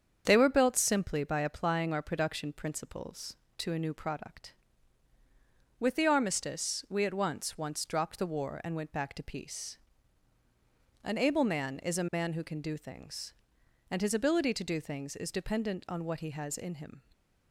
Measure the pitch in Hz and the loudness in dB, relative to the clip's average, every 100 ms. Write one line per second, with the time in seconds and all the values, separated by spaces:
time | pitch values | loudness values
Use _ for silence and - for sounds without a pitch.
0 | _ _ - 208 262 269 254 - - 202 | _ _ 6 8 8 8 6 4 4 2
1 | 180 151 143 151 147 - 170 165 165 151 | 2 -2 0 0 0 0 0 2 2 0
2 | - 165 156 - 147 - 156 - - - | -2 0 0 0 -6 -4 -6 -6 -8 -10
3 | - - - - _ - - 165 160 151 | -10 -10 -12 -14 _ -8 -4 -2 -2 -4
4 | 160 147 - - - _ _ _ _ _ | -6 -6 -10 -16 -20 _ _ _ _ _
5 | _ - _ - _ _ _ _ 247 254 | _ -20 _ -20 _ _ _ _ 0 4
6 | 320 285 214 - 147 139 - - - 196 | 6 6 4 0 -4 -4 -4 -4 -4 0
7 | 202 185 190 - - - 151 147 - 160 | 0 2 0 0 -6 -4 -4 -4 -2 0
8 | 165 - 180 151 139 147 170 165 156 156 | 0 -2 -2 0 -2 -4 -4 -4 -4 -4
9 | 139 - - 143 - - - - _ _ | -4 -6 -8 -8 -8 -8 -10 -12 _ _
10 | _ _ _ _ _ _ _ _ _ _ | _ _ _ _ _ _ _ _ _ _
11 | - 214 262 311 247 156 135 135 175 175 | -4 2 4 6 4 4 0 -2 -2 0
12 | 175 170 170 160 160 156 156 151 - - | 0 0 0 -2 -4 -6 -4 -6 -8 -14
13 | - - - _ _ _ _ _ _ 185 | -12 -10 -10 _ _ _ _ _ _ -2
14 | 208 220 269 339 277 220 180 160 151 139 | 0 2 4 4 2 0 -2 -2 -2 -6
15 | 143 - 170 190 - 214 214 185 - 175 | -6 -6 -4 -4 -2 -2 0 -4 -4 -4
16 | 165 160 156 147 147 - 180 151 - - | -2 -4 -4 -6 -6 -6 -6 -8 -10 -14
17 | _ _ _ _ _ | _ _ _ _ _